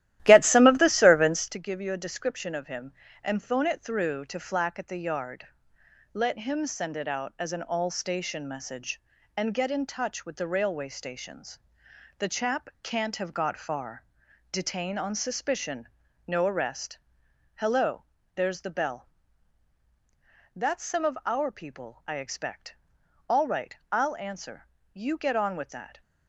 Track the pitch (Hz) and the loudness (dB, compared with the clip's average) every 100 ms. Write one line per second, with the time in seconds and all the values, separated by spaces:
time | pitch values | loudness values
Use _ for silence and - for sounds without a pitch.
0 | _ _ - 214 - 240 254 262 330 - | _ _ 12 12 12 10 10 10 4 8
1 | 196 156 156 165 - 190 185 190 196 190 | 8 10 6 2 -6 -8 -8 -6 -6 -6
2 | 180 - - - 180 151 131 127 135 _ | -8 -6 -6 -6 -8 -8 -8 -10 -12 _
3 | - - - 208 - 254 320 - - 220 | -20 -10 -4 -4 -2 0 0 -2 -4 -2
4 | 170 139 143 175 - 185 196 - 180 180 | -2 -2 -8 -12 -4 -2 -2 -4 -10 -8
5 | 170 151 127 127 - _ _ _ - - | -4 -4 -6 -12 -20 _ _ _ -20 -20
6 | _ 208 240 220 220 294 294 - 165 151 | _ -4 -2 -2 -4 -4 -4 -4 -6 -4
7 | 147 139 135 - 170 170 - 170 175 - | -4 -4 -6 -8 -6 -6 -4 -2 -2 -4
8 | - 180 175 160 143 135 - 127 127 - | -6 -6 -6 -8 -8 -10 -10 -12 -10 -12
9 | _ _ _ - 220 214 254 277 269 - | _ _ _ -4 -2 -2 -2 -2 -4 -4
10 | 233 - - 156 170 185 202 156 139 - | -6 -6 -14 -8 -2 0 0 -2 -8 -10
11 | 131 127 - 69 - - _ _ - - | -12 -12 -14 -16 -20 -20 _ _ -20 -20
12 | - _ 202 - 247 277 - _ - 226 | -20 _ -6 -2 -2 -4 -8 _ -6 -4
13 | 220 214 180 165 156 - - 147 123 117 | -4 -6 -6 -2 -2 -2 -6 -6 -8 -14
14 | _ _ _ - _ 185 180 185 175 196 | _ _ _ -20 _ -8 -6 -6 -6 -4
15 | 190 208 254 - - 254 - 131 - _ | -4 -4 -6 -6 -4 -4 -4 -10 -12 _
16 | _ _ - 175 185 185 127 147 - - | _ _ -4 0 0 0 -4 -6 -14 -16
17 | _ _ _ _ _ - 220 254 196 - | _ _ _ _ _ -4 0 2 0 -2
18 | _ _ _ - 185 180 190 170 151 123 | _ _ _ -2 -2 -2 -8 -4 -4 -4
19 | - _ _ _ _ _ _ _ _ _ | -16 _ _ _ _ _ _ _ _ _
20 | _ _ _ - _ 180 240 349 - 349 | _ _ _ -20 _ -4 -2 -2 -4 0
21 | 311 262 - 247 294 - 151 131 120 - | 0 -2 -4 -2 -2 -4 -14 -12 -16 -14
22 | - 151 135 - 135 - - - _ _ | -8 -8 -8 -8 -8 -8 -20 -20 _ _
23 | _ _ - 247 302 156 - - _ 214 | _ _ 0 0 2 -2 -6 -18 _ -2
24 | 285 - 196 196 - 92 - _ _ 190 | -2 -4 -10 -10 -14 -16 -20 _ _ -10
25 | 233 311 285 233 202 175 139 123 104 - | -6 -4 -2 0 0 -4 -8 -12 -16 -20
26 | _ _ | _ _